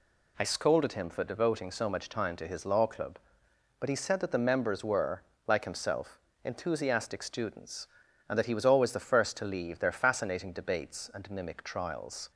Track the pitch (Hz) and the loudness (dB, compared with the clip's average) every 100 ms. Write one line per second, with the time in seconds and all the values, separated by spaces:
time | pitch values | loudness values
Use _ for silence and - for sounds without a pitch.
0 | _ _ _ - 104 - 147 160 139 107 | _ _ _ -4 -2 2 4 6 4 -2
1 | 85 - 90 98 117 110 92 - 110 90 | -6 -4 -6 2 2 2 -6 -4 -2 -2
2 | - 113 95 87 80 87 98 101 110 - | -4 -4 -4 -4 -6 -6 0 2 2 0
3 | 71 - _ _ _ _ _ _ 131 135 | -8 -8 _ _ _ _ _ _ -4 -4
4 | - 190 180 123 120 131 113 98 110 98 | 0 -2 0 0 2 2 0 -2 0 0
5 | 71 90 _ _ - 107 - 87 104 64 | 0 -4 _ _ 2 2 2 -4 -2 -2
6 | - - _ _ - 120 175 156 139 117 | -4 -16 _ _ -10 -6 -4 -2 2 0
7 | - 98 - - 110 - - - - _ | -2 -8 -6 -4 -4 -6 -14 -14 -14 _
8 | _ _ _ 104 117 110 131 135 117 - | _ _ _ 0 2 4 6 8 6 0
9 | - 123 104 - 104 95 85 82 92 - | 4 4 4 -2 -4 -4 -4 0 0 4
10 | 127 123 104 90 95 87 90 87 67 - | 2 2 -2 -2 -4 -8 -4 -4 -4 -12
11 | - 101 92 98 87 - - 98 90 64 | -12 -12 -10 -8 -8 -10 -8 -6 -4 -6
12 | 50 - - | -10 -12 -12